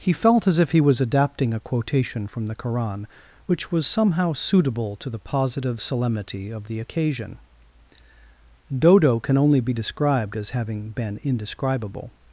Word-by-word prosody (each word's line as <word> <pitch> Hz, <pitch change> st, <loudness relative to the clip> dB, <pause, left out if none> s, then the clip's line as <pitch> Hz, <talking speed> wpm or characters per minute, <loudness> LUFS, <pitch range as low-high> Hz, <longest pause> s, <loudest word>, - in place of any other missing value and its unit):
He 180 Hz, -, +3 dB
felt 225 Hz, +5 st, +4 dB
as 180 Hz, -4 st, +4 dB
if 175 Hz, -3 st, +3 dB
he 165 Hz, -1 st, +6 dB
was 140 Hz, -4 st, +4 dB
adapting 135 Hz, -1 st, +1 dB
a 110 Hz, -, -3 dB
quotation 120 Hz, -1 st, -2 dB
from 110 Hz, +1 st, -7 dB
the 110 Hz, -, -6 dB
Koran, 115 Hz, -4 st, -4 dB, 0.4 s
which 175 Hz, -3 st, -1 dB
was 165 Hz, -4 st, 0 dB
somehow 185 Hz, -2 st, +2 dB
suitable 130 Hz, -, +1 dB
to 120 Hz, -, -9 dB
the 115 Hz, -2 st, -8 dB
positive 130 Hz, -1 st, -3 dB
solemnity 110 Hz, -6 st, -4 dB
of 110 Hz, -1 st, -10 dB
the 110 Hz, 0 st, -5 dB
occasion. 135 Hz, -, -4 dB, 1.4 s
Dodo 155 Hz, -3 st, +6 dB
can 135 Hz, +4 st, +1 dB
only 145 Hz, 0 st, +5 dB
be 125 Hz, +1 st, -1 dB
described 115 Hz, -1 st, -1 dB
as 105 Hz, -1 st, -5 dB
having 110 Hz, -3 st, -5 dB
been 110 Hz, -2 st, -6 dB
indescribable. 125 Hz, -3 st, -4 dB
125 Hz, 155 wpm, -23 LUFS, 110-145 Hz, 1.4 s, he